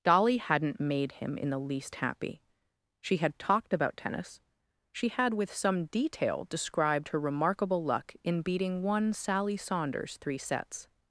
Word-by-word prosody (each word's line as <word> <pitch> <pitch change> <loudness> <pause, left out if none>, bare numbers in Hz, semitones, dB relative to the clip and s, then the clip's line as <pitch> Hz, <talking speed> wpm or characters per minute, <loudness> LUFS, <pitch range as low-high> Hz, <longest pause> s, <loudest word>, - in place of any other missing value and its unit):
Dolly 195 +8 +7
hadn't 155 -9 +1
made 140 -1 0
him 140 - -5
in 145 - -2
the 135 -1 -1
least 135 0 -5
happy. - - -4 0.6
She 190 - +2
had 160 -3 0
talked 205 +4 +2
about - - +2
tennis; - - -7 0.5
she 240 - 0
had 245 +1 +2
with 205 -3 -1
some 190 -4 +2
detail 280 - -1
described 155 -3 +1
her 155 - 0
remarkable 165 +6 +1
luck 130 -5 -1
in 170 0 +1
beating 185 +1 -1
one 215 +2 +2
Sally 200 0 0
Saunders 175 -8 -3
three 140 -2 -4
sets. - - -4
175 Hz, 155 wpm, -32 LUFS, 150-205 Hz, 0.6 s, Dolly